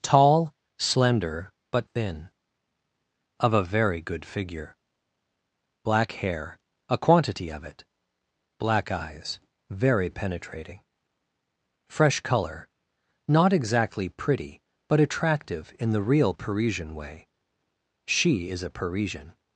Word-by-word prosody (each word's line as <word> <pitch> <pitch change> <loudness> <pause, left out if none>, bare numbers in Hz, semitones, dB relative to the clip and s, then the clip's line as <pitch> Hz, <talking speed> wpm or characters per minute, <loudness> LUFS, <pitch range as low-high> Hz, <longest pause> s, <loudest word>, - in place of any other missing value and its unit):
Tall. 150 +3 +6 0.2
Slender 105 -9 +1 0.2
but 120 -3 -1
thin. 95 -7 -5 1.1
Of 120 -2 +3
a 105 -2 +5
very 100 -2 0
good 80 -1 -8
figure. 85 -4 -9 1.1
Black 110 +1 +2
hair 85 -6 -6 0.3
a - - +2
quantity 155 - +3
of 75 -2 -11
it. - - -16 0.7
Black 110 -2 0
eyes 75 -4 -7 0.3
very 100 -3 +2
penetrating. 85 -5 -9 1.1
Fresh - - +3
colour. - - -2 0.6
Not 165 +6 +6
exactly 115 - +1
pretty, 70 -3 -4 0.3
but 150 0 +4
attractive 150 - 0
in 115 -2 -1
the 105 -2 0
real 140 +6 +4
Parisian 100 -7 -3
way 75 +1 -14 0.8
she 90 +2 +2
is 90 -1 -6
a 90 - -7
Parisian. 95 +2 -5
100 Hz, 105 wpm, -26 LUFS, 85-120 Hz, 1.1 s, Tall